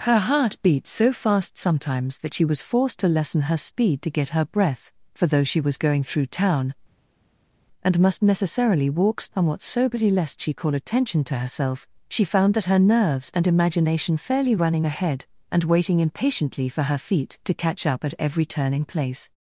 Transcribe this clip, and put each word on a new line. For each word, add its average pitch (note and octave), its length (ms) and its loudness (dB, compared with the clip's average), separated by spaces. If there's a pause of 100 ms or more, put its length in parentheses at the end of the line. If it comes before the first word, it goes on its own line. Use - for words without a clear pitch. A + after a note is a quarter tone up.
Her A#3+ 160 2
heart A#3 460 0
beat D3+ 240 2
so B3 260 2
fast G#3 460 -2
sometimes C3+ 600 -2
that - 140 -8
she - 100 0
was D3+ 200 0
forced B3+ 380 0
to G3 60 2
lessen D#3+ 340 2
her D#3 160 0
speed F3 440 0
to - 80 -4
get D3 200 -2
her D#3+ 160 0
breath, E3+ 460 -2 (220)
for - 140 0
though C#3+ 160 2
she D3+ 180 0
was C#3+ 160 -2
going D3 240 0
through C#3 240 -2
town, C#3 480 -2 (1120)
and F3 180 2
must F#3+ 200 2
necessarily G3 680 2
walk F#3+ 320 0
somewhat E3 400 -2
soberly A#3 480 0
lest F3+ 320 0
she D3+ 100 -2
call D3 240 -2
attention E3+ 480 0
to C3 140 -4
herself, C3 500 -4 (220)
she G3+ 160 0
found G3 300 2
that G#3 120 -2
her F#3+ 120 4
nerves F#3+ 540 2
and E3+ 140 0
imagination E3 680 2
fairly C4 380 0
running E3 300 0
ahead, D3+ 420 -4 (260)
and E3+ 140 2
waiting E3+ 340 2
impatiently D3+ 680 -2
for C#3+ 140 -4
her C#3 160 0
feet - 460 -4
to F3 100 -2
catch - 320 -4
up C3 180 -2
at C#3+ 140 -4
every D#3 280 -2
turning C#3 380 -2
place. C3 460 -6 (200)